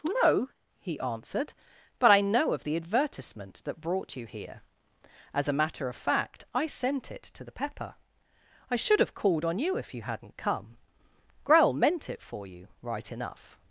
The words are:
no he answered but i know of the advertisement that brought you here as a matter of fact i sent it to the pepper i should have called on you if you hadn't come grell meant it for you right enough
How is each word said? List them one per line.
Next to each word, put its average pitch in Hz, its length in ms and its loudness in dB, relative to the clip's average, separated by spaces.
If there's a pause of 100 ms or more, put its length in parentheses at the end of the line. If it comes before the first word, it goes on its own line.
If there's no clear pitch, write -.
(240)
no 185 260 4 (300)
he 175 200 -8
answered 127 540 -4 (460)
but 240 100 6
i 202 120 8
know 214 320 2
of 147 100 -4
the 151 120 -2
advertisement 165 880 0
that 147 160 -6
brought 175 340 -2
you 117 100 -8
here 107 380 -10 (680)
as 143 160 0
a 143 60 2
matter 147 360 0
of 123 60 -8
fact - 480 -2 (120)
i 285 100 0
sent 285 460 0
it - 100 -10
to - 220 -10
the 120 80 -12
pepper 240 420 -8 (800)
i 247 60 0
should 415 220 4
have - 140 2
called 165 320 0
on 170 140 -2
you 330 180 -2
if - 160 -8
you 120 80 -6
hadn't 113 360 -10
come 117 400 -4 (680)
grell 247 280 6
meant 160 380 2
it 107 140 -8
for 101 240 -10
you 90 200 -14 (140)
right 113 300 -4
enough - 480 -10 (100)